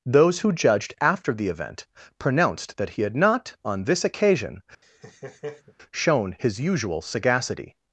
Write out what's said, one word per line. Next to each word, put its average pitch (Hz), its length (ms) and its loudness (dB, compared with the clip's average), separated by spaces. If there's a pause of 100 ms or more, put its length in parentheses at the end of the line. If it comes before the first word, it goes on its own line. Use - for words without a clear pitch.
Those 156 340 6
who 214 120 2
judged 117 480 2
after 160 320 0
the 107 160 -2
event 78 380 -8 (320)
pronounced 135 600 0
that 98 120 -2
he - 140 -2
had 104 120 -2
not, 214 380 0 (100)
on 98 200 -4
this 151 200 0
occasion, 147 600 0 (1300)
shown 107 460 0
his 104 200 -2
usual 117 440 -4
sagacity. 123 720 -4 (160)